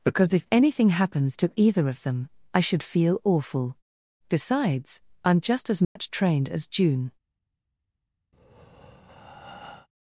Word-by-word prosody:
Because 190 -1 +3
if 180 -4 +1
anything 245 -2 +5
happens 160 -8 0
to 175 -1 0
either 210 -8 +3
of 130 -1 -6
them 130 -1 -5 0.2
I 180 - +3
should 175 -2 +1
feel 175 +1 0
awful. 135 -8 -2 0.5
Besides, 165 - 0 0.2
I'm 180 -1 +4
just 240 +8 -2
as 210 -5 0
much 200 +3 -2
trained 155 -9 0
as 155 -2 -4
June." 135 -9 0
175 Hz, 120 wpm, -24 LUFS, 140-200 Hz, 0.5 s, anything